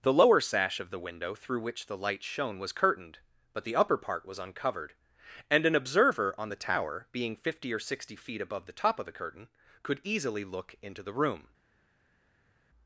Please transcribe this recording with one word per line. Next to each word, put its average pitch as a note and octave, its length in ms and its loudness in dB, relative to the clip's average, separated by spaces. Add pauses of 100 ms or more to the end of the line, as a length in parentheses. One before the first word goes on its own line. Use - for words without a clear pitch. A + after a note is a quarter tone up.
The C3 100 4
lower F#3 260 8
sash F#2+ 400 0
of F2+ 100 -8
the F#2+ 100 -8
window F2 360 -6
through A#2+ 260 -4
which A#2 240 -6
the G2+ 120 -6
light G2 260 -4
shone A#2+ 340 -4
was F#2+ 140 -6
curtained, F2+ 480 0 (340)
but G#2+ 100 -4
the A2+ 120 -4
upper C#3+ 220 4
part F2+ 280 -6
was F#2+ 140 -10
uncovered; F#2 560 -6 (520)
and D3+ 160 4
an D#3+ 120 4
observer C#3 640 4
on G#2+ 100 -6
the G2+ 80 -8
tower, F2+ 560 -2
being A#2 240 -4
fifty C3+ 380 -4
or G#2+ 60 -2
sixty - 360 -8
feet A2 240 -10
above F#2+ 280 -8
the - 100 -16
top A3+ 220 0
of G#2 60 -8
the - 60 -14
curtain, F2+ 380 -12 (360)
could C#3 200 -4
easily C#3+ 400 -2
look F#2 380 -8
into G2+ 200 -12
the G2+ 120 -10
room. A#2+ 340 -2 (1400)